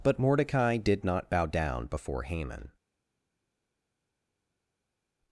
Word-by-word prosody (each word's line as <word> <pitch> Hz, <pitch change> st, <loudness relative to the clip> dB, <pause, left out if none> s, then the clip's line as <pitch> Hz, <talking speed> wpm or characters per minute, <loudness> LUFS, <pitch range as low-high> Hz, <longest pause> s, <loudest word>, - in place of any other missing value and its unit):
But 135 Hz, -2 st, +3 dB
Mordecai 130 Hz, -3 st, +3 dB
did 100 Hz, -1 st, +1 dB
not 90 Hz, -1 st, -1 dB
bow 85 Hz, -2 st, +2 dB
down 75 Hz, -7 st, -2 dB
before -, -, -6 dB
Haman. 80 Hz, -7 st, -8 dB
95 Hz, 90 wpm, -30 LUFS, 80-125 Hz, -, But